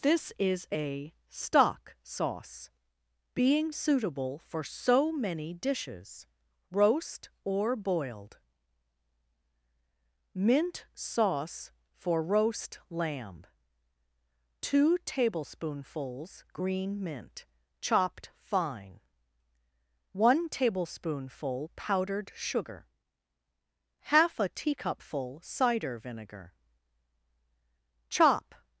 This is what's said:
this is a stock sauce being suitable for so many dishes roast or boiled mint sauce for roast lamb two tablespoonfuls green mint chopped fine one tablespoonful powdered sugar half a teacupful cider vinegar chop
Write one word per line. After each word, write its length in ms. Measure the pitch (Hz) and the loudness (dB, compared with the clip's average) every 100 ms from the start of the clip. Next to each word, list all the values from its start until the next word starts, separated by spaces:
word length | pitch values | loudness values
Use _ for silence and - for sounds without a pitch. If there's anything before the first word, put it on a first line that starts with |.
this 320 | 277 330 - - | 4 2 0 -2
is 280 | 190 185 - | 0 0 -4
a 420 | 156 147 139 147 _ _ | -4 -2 -4 -8 _ _
stock 640 | - - 302 196 - - - | -12 4 6 6 2 -16 -20
sauce 720 | - - 151 92 - - - _ _ _ _ _ _ | -16 -2 -2 -2 -12 -18 -20 _ _ _ _ _ _
being 360 | - 254 302 311 | 2 4 4 0
suitable 680 | 302 - 269 190 139 131 147 | -2 0 2 0 -2 -4 -6
for 240 | _ 160 | _ -6
so 480 | 147 - - 247 311 | -6 -2 4 4 4
many 420 | 320 214 165 151 | -2 -4 -4 -6
dishes 720 | 175 262 269 - 92 98 - - _ _ _ _ | -4 -2 -2 -6 -12 -14 -20 -20 _ _ _ _
roast 580 | 190 208 294 - - - _ | 4 4 4 -2 -14 -18 _
or 320 | 202 196 214 | -4 -2 0
boiled 640 | 247 196 175 135 107 101 - _ _ _ _ _ _ _ _ _ _ _ _ _ _ _ _ _ _ _ | -2 0 -2 -2 -8 -14 -20 _ _ _ _ _ _ _ _ _ _ _ _ _ _ _ _ _ _ _
mint 540 | 190 202 269 349 - - | 0 4 4 2 -4 -16
sauce 760 | - - - 208 147 160 - - _ _ | -14 -6 0 2 2 -4 -10 -18 _ _
for 300 | _ 180 165 | _ 0 0
roast 560 | 160 208 220 220 - - _ | 2 2 2 -2 -12 -16 _
lamb 560 | 165 160 143 107 82 87 _ _ _ _ _ _ _ _ _ _ _ | -4 -2 -4 -8 -12 -18 _ _ _ _ _ _ _ _ _ _ _
two 360 | - 285 294 349 | 2 4 6 4
tablespoonfuls 1400 | - - 233 175 147 - 160 143 139 156 135 123 170 - _ | 0 0 0 0 -8 -6 -4 -4 -6 -6 -6 -6 -12 -14 _
green 520 | - 185 185 190 202 | -4 -2 -2 -2 -4
mint 420 | 185 135 82 - - _ _ _ | -4 -6 -10 -18 -20 _ _ _
chopped 520 | - 214 185 - - | 2 4 2 -2 -20
fine 680 | _ _ 196 160 113 98 90 _ _ _ _ _ _ _ _ _ _ _ | _ _ 0 0 -6 -12 -18 _ _ _ _ _ _ _ _ _ _ _
one 360 | 185 226 294 339 | 4 4 4 0
tablespoonful 1200 | - 247 185 170 - 165 143 131 - 139 127 156 | 0 0 0 -6 -6 -4 -4 -6 -6 -4 -4 -6
powdered 560 | - - 190 185 202 196 | -10 0 0 0 -4 -6
sugar 540 | - - 240 151 95 - _ _ _ _ _ _ _ _ _ _ _ | -10 -4 -4 -4 -12 -16 _ _ _ _ _ _ _ _ _ _ _
half 340 | - 302 330 - | 2 4 4 0
a 100 | 190 | -4
teacupful 920 | - 302 285 185 - - 143 127 147 | -2 -4 -2 -4 -4 -6 -6 -6 -10
cider 560 | - - 254 233 156 117 | -14 0 2 2 -2 -6
vinegar 540 | 123 113 107 101 87 _ _ _ _ _ _ _ _ _ _ _ _ _ _ _ _ | -8 -10 -12 -14 -16 _ _ _ _ _ _ _ _ _ _ _ _ _ _ _ _
chop 460 | - 311 - - - _ _ | 6 6 6 -4 -20 _ _